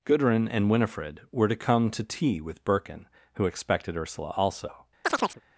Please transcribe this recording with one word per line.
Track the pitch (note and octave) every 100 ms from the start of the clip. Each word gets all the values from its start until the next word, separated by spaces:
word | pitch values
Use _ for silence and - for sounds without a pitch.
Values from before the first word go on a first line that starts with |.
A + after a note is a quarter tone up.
Gudrun | - D3 C3 A2+ A2+
and | A#2 G#2
Winifred | A2+ A2 - D2+ D2 _
were | B2+ G#2+
to | A2+
come | - A#2 A2+
to | -
tea | - - D3 G2+
with | D#2+ D#2
Birkin, | - G2 - D#2+ - _ _
who | - F#2+
expected | - - F#2 - E2+
Ursula | D#2+ - D#2 E2+
also. | G2 - - - _ _ - D4 G#3 - _